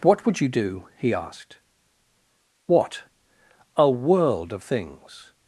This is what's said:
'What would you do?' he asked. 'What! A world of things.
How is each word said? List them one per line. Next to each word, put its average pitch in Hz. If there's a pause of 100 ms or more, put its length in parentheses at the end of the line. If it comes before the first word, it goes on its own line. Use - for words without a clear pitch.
'What 202
would 214
you 143
do?' 104 (100)
he 120
asked. - (1040)
'What! - (760)
A 147
world 127
of 98
things. - (140)